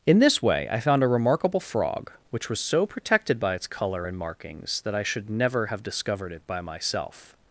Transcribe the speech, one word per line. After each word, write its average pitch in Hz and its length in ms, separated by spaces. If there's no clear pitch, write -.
In 165 100
this 277 240
way 73 300
I 117 80
found 139 240
a 127 40
remarkable 123 520
frog - 500
which - 180
was 110 100
so 170 260
protected 208 540
by 98 140
its - 140
color 92 400
and 92 120
markings 82 680
that 104 100
I 104 80
should 104 260
never 117 380
have 101 180
discovered 95 500
it 80 140
by 92 140
myself. - 760